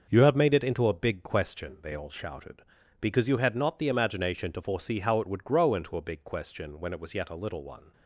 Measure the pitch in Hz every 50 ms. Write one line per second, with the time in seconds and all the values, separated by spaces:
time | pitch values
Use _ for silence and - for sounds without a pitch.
0 | _ _ 104 113 131 147 131 139 147 147 143 139 - 131 120 - 120 107 101 87
1 | - 117 104 90 _ - - 104 92 - - - - 73 - - 76 78 76 73
2 | 73 73 - - - 82 - - - - - - _ _ _ _ _ _ _ _
3 | - 107 98 127 113 127 139 117 127 123 107 120 143 156 - - 156 143 127 120
4 | 113 110 - 92 90 90 87 - - 87 80 92 - - 98 90 - - 117 104
5 | 92 113 113 110 107 92 98 92 _ - 131 165 170 147 110 90 80 - - 85
6 | 78 - 82 78 _ - - 82 78 - - - 82 73 73 76 85 87 87 80
7 | 82 78 - 101 87 - 82 82 98 107 92 78 69 71 - 60 67 85 _ _
8 | _